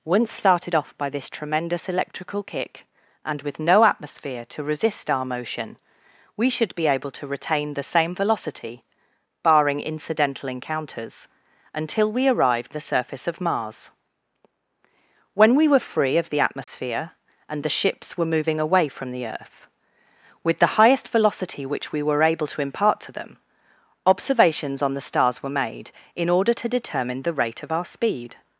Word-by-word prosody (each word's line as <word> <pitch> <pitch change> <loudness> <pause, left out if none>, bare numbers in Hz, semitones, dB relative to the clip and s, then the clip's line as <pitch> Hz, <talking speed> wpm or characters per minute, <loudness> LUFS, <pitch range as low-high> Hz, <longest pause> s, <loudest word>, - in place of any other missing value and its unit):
Once 210 +8 +2
started 180 -2 +2
off 155 -2 0
by 145 -1 -3
this 140 -1 -6
tremendous 165 +4 -3
electrical 185 +2 -4
kick, 200 - -8 0.4
and 150 -2 -5
with 145 +1 -6
no 180 +8 +6
atmosphere 140 - 0
to 150 - -8
resist 150 +9 -1
our 130 - +1
motion, 125 -2 -6 0.6
we 235 +4 +2
should 230 -5 +1
be 165 -2 -1
able 140 0 0
to 140 - -9
retain 150 +1 -2
the 140 - -3
same 170 +4 +1
velocity, 165 - -2 0.6
barring 150 -3 +5
incidental 145 -3 -3
encounters, 130 -2 -7 0.4
until 185 +8 0
we 255 +4 +1
arrived 125 - +2
the 150 - -7
surface 135 -2 -3
of 170 +2 -4
Mars. 115 -11 -3 1.4
When 215 +4 +7
we 310 +2 +6
were 280 -2 +6
free 135 - 0
of 170 0 0
the 150 -1 0
atmosphere, 135 +3 -3 0.4
and 150 -1 -5
the 155 - +1
ships 195 - -1
were 170 - 0
moving 160 -1 0
away 160 +2 +3
from 135 -2 -9
the 125 -1 -6
earth, 110 - -11 0.8
with 165 0 +1
the 170 - +4
highest 235 +5 +6
velocity 205 - +1
which 145 +2 -5
we 150 -1 -2
were 150 0 +1
able 160 -1 +3
to 145 - -4
impart 200 +10 +1
to - - -10
them, - - -11 0.7
observations 170 - +3
on 135 -1 +1
the 140 - -5
stars 125 -1 +1
were 140 +1 -4
made - - -4 0.3
in 170 0 -1
order 190 +7 +4
to 235 0 -4
determine 130 - -2
the 170 - -1
rate 120 -6 -2
of - - -11
our 165 +2 -1
speed. 130 - -3
155 Hz, 165 wpm, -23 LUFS, 140-185 Hz, 1.4 s, When